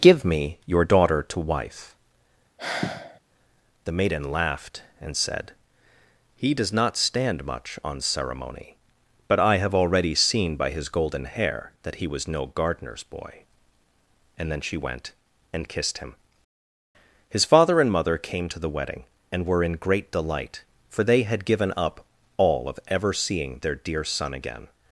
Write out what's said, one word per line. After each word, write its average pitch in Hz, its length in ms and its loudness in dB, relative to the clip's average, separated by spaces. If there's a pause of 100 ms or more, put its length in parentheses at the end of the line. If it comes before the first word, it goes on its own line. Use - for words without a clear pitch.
Give 175 240 8
me 80 400 0
your 85 180 4
daughter 85 440 6
to - 160 -6
wife." 76 560 -6 (1900)
The 85 80 -6
maiden 82 400 -2
laughed, 78 500 -4 (180)
and 76 160 -10
said, - 380 -4 (840)
"He 139 200 -2
does 98 160 -2
not 113 260 0
stand 104 480 -2
much 64 380 -8
on 71 180 -6
ceremony, 65 760 -6 (500)
but 101 100 6
I 101 200 6
have 95 180 0
already 87 400 4
seen 85 400 0
by 67 160 -2
his 76 180 -8
golden 73 360 -2
hair - 460 -4 (120)
that - 120 -8
he 90 120 -6
was 71 200 -6
no 73 200 -4
gardener's 80 560 -4
boy," - 400 -16 (960)
and 80 100 -4
then 76 100 -4
she - 160 -6
went 67 360 -8 (420)
and 82 160 -6
kissed - 300 -4
him. 65 180 -14 (1120)
His - 160 0
father 165 380 8
and 123 100 4
mother 82 260 2
came 87 300 -6
to 85 120 -10
the 80 100 -2
wedding, 69 340 -6 (260)
and 90 160 -4
were 87 180 2
in 85 100 0
great 95 380 -2
delight, 78 520 -4 (240)
for - 160 -2
they 120 200 4
had 104 240 -2
given 101 300 2
up 85 300 -2 (320)
all 69 320 4
of - 180 -10
ever 95 280 0
seeing 71 440 -4
their 76 160 -4
dear 78 300 -6
son 69 300 -6
again. 58 320 -12 (280)